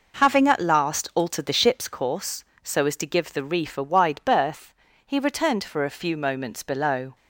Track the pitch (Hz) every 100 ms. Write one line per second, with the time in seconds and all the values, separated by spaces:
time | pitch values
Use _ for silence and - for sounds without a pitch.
0 | _ - 277 277 277 - 170 156 143 151
1 | - - 170 - 147 139 240 - - -
2 | 127 170 - - _ _ - 160 143 -
3 | 156 180 160 151 139 175 156 - 139 185
4 | 170 147 - 220 143 151 - _ _ _
5 | _ 277 277 - 320 214 - 156 143 -
6 | 175 156 139 131 127 107 - 135 147 127
7 | 131 -